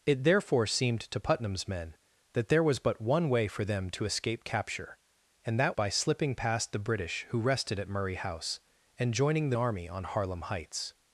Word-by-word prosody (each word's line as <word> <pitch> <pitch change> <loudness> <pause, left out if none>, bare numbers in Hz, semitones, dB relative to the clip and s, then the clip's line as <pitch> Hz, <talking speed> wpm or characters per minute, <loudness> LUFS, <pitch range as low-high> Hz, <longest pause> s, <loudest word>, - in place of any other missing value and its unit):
It 140 -3 +3
therefore 170 - +5
seemed 115 +1 +2
to - - -5
Putnam's 105 - 0
men 85 -5 -7 0.4
that 120 -2 0
there 160 +2 +6
was 145 -7 +3
but - - 0
one 145 +8 +3
way 120 -4 +3
for 105 - -4
them 95 -3 -2
to 110 - -3
escape 115 +3 -1
capture, - - -4 0.5
and 115 -1 -1
that - - +3
by 105 -2 0
slipping 150 +4 +2
past 115 0 -1
the - - -2
British 100 -5 -2
who 120 - -1
rested 115 -3 +1
at 100 -1 -5
Murray 100 -2 -2
house 85 -4 -4 0.4
and 120 -1 +1
joining 145 +3 +3
the 120 - +2
army 115 -8 -1
on 95 +2 -7
Harlem 95 -2 -3
Heights. 95 -9 -5
115 Hz, 195 wpm, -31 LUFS, 100-130 Hz, 0.5 s, there